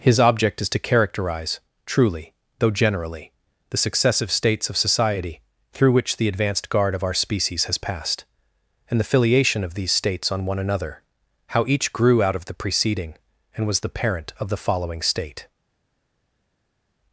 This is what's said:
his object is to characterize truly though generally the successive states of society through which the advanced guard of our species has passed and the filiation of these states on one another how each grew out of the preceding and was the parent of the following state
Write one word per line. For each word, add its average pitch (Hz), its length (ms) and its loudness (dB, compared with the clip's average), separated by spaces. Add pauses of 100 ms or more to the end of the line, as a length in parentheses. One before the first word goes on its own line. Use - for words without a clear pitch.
his 120 180 6
object 113 420 4
is 104 80 -4
to 104 100 -2
characterize 92 800 0 (260)
truly 90 480 0 (240)
though 113 140 2
generally 87 640 -2 (360)
the - 80 -4
successive - 540 0
states - 360 0
of 101 80 -8
society 98 680 -2 (320)
through 135 180 4
which 123 260 2
the 113 100 2
advanced 101 440 -2
guard 101 240 2
of 92 80 -4
our 92 100 -2
species - 520 -2
has - 120 -2
passed - 480 -6 (640)
and 117 100 2
the 107 120 -2
filiation 120 520 4
of 85 120 -6
these 95 160 -4
states - 400 -2
on 95 160 -4
one 95 100 -2
another 95 460 -4 (440)
how 117 180 0
each 139 260 -2
grew 120 300 4
out 95 140 2
of 85 100 -8
the - 80 -10
preceding 95 600 -4 (420)
and 110 80 0
was 104 140 -2
the - 140 -6
parent 92 460 -4
of 101 80 -4
the 98 140 -4
following 85 400 -2
state - 480 -6 (1600)